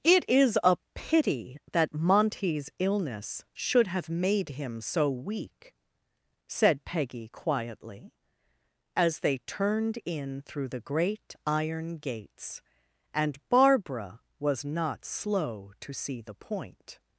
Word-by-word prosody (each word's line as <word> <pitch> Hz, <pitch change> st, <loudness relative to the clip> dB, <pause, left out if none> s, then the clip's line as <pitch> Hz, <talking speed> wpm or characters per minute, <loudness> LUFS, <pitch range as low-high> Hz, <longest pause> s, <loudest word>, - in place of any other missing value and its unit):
"It 355 Hz, +2 st, +8 dB
is 255 Hz, -3 st, +6 dB
a 180 Hz, -1 st, +7 dB, 0.2 s
pity 145 Hz, -, +1 dB, 0.2 s
that 165 Hz, -3 st, +3 dB
Monty's 175 Hz, -3 st, +2 dB
illness 180 Hz, -, -1 dB
should 240 Hz, -4 st, +4 dB
have 180 Hz, -2 st, -3 dB
made 185 Hz, +3 st, +1 dB
him 130 Hz, -5 st, -6 dB
so 145 Hz, +5 st, +1 dB
weak," 210 Hz, -, -7 dB, 0.7 s
said 160 Hz, -10 st, +3 dB
Peggy 125 Hz, -9 st, -4 dB
quietly, 115 Hz, -, -5 dB, 0.8 s
as 170 Hz, -3 st, +3 dB
they 135 Hz, -2 st, +1 dB
turned 220 Hz, -, -1 dB
in 140 Hz, -5 st, -5 dB
through 140 Hz, -2 st, -5 dB
the 125 Hz, -, -5 dB
great 170 Hz, -, -2 dB
iron 160 Hz, +2 st, -1 dB
gates, 120 Hz, -8 st, -8 dB, 0.5 s
and 150 Hz, -2 st, 0 dB
Barbara 170 Hz, -, +4 dB, 0.2 s
was 145 Hz, -2 st, 0 dB
not 155 Hz, +1 st, -3 dB
slow 120 Hz, -, -3 dB
to 140 Hz, -, -9 dB
see 130 Hz, -3 st, -5 dB
the 105 Hz, -1 st, -13 dB
point. -, -, -9 dB
155 Hz, 120 wpm, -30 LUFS, 135-195 Hz, 0.8 s, It